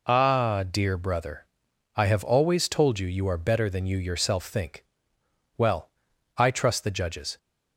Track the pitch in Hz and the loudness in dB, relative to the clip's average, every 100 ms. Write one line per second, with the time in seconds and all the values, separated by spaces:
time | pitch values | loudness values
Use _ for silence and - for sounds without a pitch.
0 | - 123 135 131 120 101 95 104 98 92 | 2 4 4 2 0 0 -2 0 0 0
1 | 92 87 80 73 _ _ _ _ _ - | -2 -4 -6 -12 _ _ _ _ _ 0
2 | 101 104 - 127 160 175 - - 147 104 | 2 2 2 2 4 0 -2 2 2 2
3 | 92 95 95 87 85 113 107 92 95 95 | -4 -2 -2 -2 0 0 0 -2 -2 -2
4 | 90 87 - 95 - 110 80 - _ _ | -2 -4 -2 -2 -2 -6 -6 -12 _ _
5 | _ _ _ _ _ - 113 85 - _ | _ _ _ _ _ 0 2 0 -6 _
6 | _ _ _ - 123 127 127 - 107 95 | _ _ _ 0 0 2 0 0 -6 -4
7 | 87 78 71 - _ _ _ | -6 -6 -12 -12 _ _ _